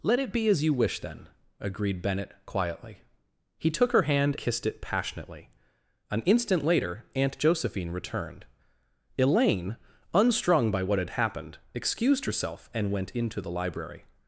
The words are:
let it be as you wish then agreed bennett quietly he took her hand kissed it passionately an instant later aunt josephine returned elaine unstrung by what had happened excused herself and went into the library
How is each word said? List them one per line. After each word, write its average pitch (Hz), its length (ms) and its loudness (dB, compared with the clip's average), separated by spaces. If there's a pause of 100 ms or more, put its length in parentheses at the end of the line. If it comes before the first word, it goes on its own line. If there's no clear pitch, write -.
let 233 160 2
it 247 140 -4
be 226 140 2
as 170 160 4
you 156 100 4
wish 120 260 2
then 80 300 -10 (300)
agreed 98 420 -2
bennett 98 340 -2 (120)
quietly 95 540 -4 (580)
he 165 100 2
took 240 220 2
her 196 120 6
hand 143 340 2
kissed - 280 -2
it - 140 -2
passionately 87 720 -6 (600)
an 107 120 0
instant 196 420 2
later 117 400 -2 (100)
aunt 135 240 0
josephine 101 540 0
returned 85 540 -6 (720)
elaine 127 580 2 (380)
unstrung 170 580 4
by 95 100 0
what 95 180 2
had 87 100 -2
happened 82 480 -4 (160)
excused 262 500 0
herself 85 500 -6
and 107 180 0
went 98 220 -2
into 117 280 -2
the 90 80 -8
library 85 560 -6 (220)